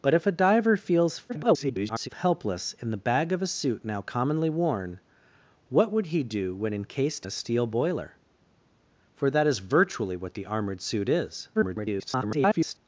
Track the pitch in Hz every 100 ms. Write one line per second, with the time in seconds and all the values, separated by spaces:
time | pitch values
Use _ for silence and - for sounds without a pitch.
0 | 135 165 202 175 190 220 220 208 - 170
1 | 170 - - 190 233 - 143 95 107 113
2 | - - 180 170 104 90 - - 120 107
3 | 120 127 165 180 185 - 143 113 110 101
4 | - 117 143 156 160 156 170 107 90 90
5 | _ _ _ _ _ _ _ 135 220 220
6 | 175 165 127 107 92 95 107 104 101 -
7 | 143 - 98 - - 117 120 113 156 143
8 | 76 _ _ _ _ _ _ _ _ _
9 | _ _ 139 147 151 113 92 151 190 -
10 | 98 90 90 - 95 107 101 95 - 110
11 | 101 165 117 - - 220 202 98 107 98
12 | - 127 104 147 190 196 156 -